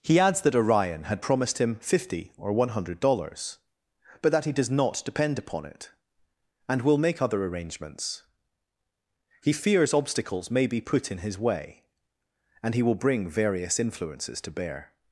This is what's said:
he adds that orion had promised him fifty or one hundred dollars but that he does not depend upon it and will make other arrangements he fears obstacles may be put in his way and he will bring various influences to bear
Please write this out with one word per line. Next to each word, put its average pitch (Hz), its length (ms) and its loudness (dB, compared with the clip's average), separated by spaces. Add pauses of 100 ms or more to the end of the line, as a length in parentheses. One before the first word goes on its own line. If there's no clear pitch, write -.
he 165 180 4
adds 190 220 4
that 143 140 4
orion 104 480 2
had 95 200 -4
promised 131 380 0
him 117 180 0
fifty - 600 -2
or 101 160 -4
one 123 160 2
hundred 90 320 -6
dollars - 580 -2 (600)
but 160 100 4
that 151 140 2
he 151 80 -2
does 127 180 0
not 135 340 0
depend 147 320 0
upon 78 280 -8
it - 260 -18 (760)
and 131 140 0
will 143 160 4
make 165 240 0
other 107 240 0
arrangements 85 800 -8 (1200)
he 151 100 4
fears 175 400 4
obstacles 117 580 -2
may 127 160 2
be 113 140 -2
put - 300 -2
in 90 80 -8
his 95 200 -6
way 104 460 -4 (760)
and 113 140 -2
he 120 80 2
will 117 120 4
bring 110 340 -2
various 95 500 -2
influences 82 600 -6
to 85 100 -12
bear 76 420 -10 (180)